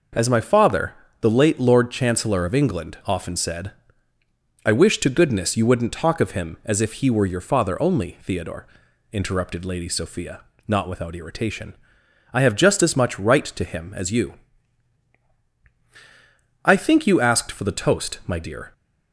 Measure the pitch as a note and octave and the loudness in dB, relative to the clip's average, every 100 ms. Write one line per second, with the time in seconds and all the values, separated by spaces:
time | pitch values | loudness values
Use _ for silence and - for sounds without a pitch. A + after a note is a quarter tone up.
0 | _ - A#2 A#2+ - G#3 G3+ D#2+ - - | _ -4 0 0 2 4 4 2 -6 -12
1 | _ _ A2+ A#2 D#3 - B2 B2 A#2+ - | _ _ 2 4 4 4 4 4 2 -2
2 | B2 A#2 A2+ F#2+ F2 B2+ C#3 E2+ D#2+ - | -2 -2 -2 -2 0 0 0 -2 -10 -12
3 | - F#2 - F2 - E2+ F#2+ _ _ _ | -4 -4 -4 -6 -6 -8 -12 _ _ _
4 | _ _ _ _ _ _ - A2 G#3 - | _ _ _ _ _ _ 0 4 4 4
5 | D3 B2+ E3+ G2+ E2+ A2+ A2+ B2 A#2 - | 0 2 2 2 -2 0 2 2 0 0
6 | D#3+ D#3 A2+ G2+ E2 - - G#2 A2 - | -2 0 -2 -2 -8 -10 -4 -2 -2 0
7 | C3+ G#2+ G2 F2+ - C3+ F#2+ - E3+ E3 | 0 2 0 -2 -2 0 0 0 0 0
8 | E2+ - - F2 E2+ - - _ _ _ | -2 -8 -6 -6 -6 -12 -16 _ _ _
9 | _ G#2 F#2 F#2 F2 F2+ F#2 F2+ F2 - | _ -6 -2 -2 -4 -8 -6 -6 -6 -6
10 | D#2+ - E2 - _ _ - G#2 E2+ F2 | -6 -10 -10 -14 _ _ -2 -2 -2 -8
11 | E2+ E2+ D#2+ - A2+ - E2 - _ _ | -6 -6 -6 -6 -6 -6 -14 -18 _ _
12 | _ _ _ B2 C3+ G#2 F#3 G3+ E3+ C3+ | _ _ _ 2 2 6 4 4 0 2
13 | B2 - G2+ C#3+ - - F2 E2+ E2+ F#2+ | 0 0 2 2 0 -8 -8 -8 -10 -8
14 | F2+ A#2 G2 - _ _ _ _ _ _ | -4 -2 -2 -8 _ _ _ _ _ _
15 | _ _ _ _ _ _ _ _ _ - | _ _ _ _ _ _ _ _ _ -20
16 | - _ _ _ _ _ - F#3+ - D#4 | -20 _ _ _ _ _ 2 2 4 4
17 | G#3 D#3+ A#2+ A2+ - - G2+ F#2+ - F#2+ | 4 4 4 2 -2 -6 -6 -2 0 0
18 | - - - E2+ E2 B1+ - _ _ _ | -4 -10 -6 -6 -6 -12 -16 _ _ _
19 | _ | _